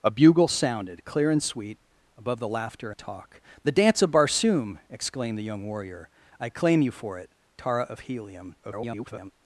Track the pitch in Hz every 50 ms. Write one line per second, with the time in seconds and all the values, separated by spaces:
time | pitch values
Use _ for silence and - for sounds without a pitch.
0 | - 107 107 113 151 160 170 170 170 - - - 160 131 117 107 95 90 87 -
1 | _ - - 151 147 151 156 151 - - - 123 104 104 113 _ _ _ _ _
2 | _ _ _ - 104 120 123 117 123 104 110 113 113 113 - - - 107 104 -
3 | - - 101 95 - _ - - _ - - - _ 143 131 185 202 220 220 -
4 | 202 165 147 156 147 143 - - - 226 202 151 113 101 101 - _ _ 117 -
5 | - - - 135 123 117 110 107 107 110 107 101 101 107 107 107 98 95 90 87
6 | 82 _ _ _ _ _ - _ 120 117 _ - 175 170 165 160 143 123 - -
7 | - 104 95 90 87 _ _ _ _ _ _ - - 127 120 120 123 - 113 -
8 | - - 127 120 107 101 95 90 92 92 82 _ _ 110 98 104 120 120 113 104
9 | 120 - - 92 95 95 _ _ _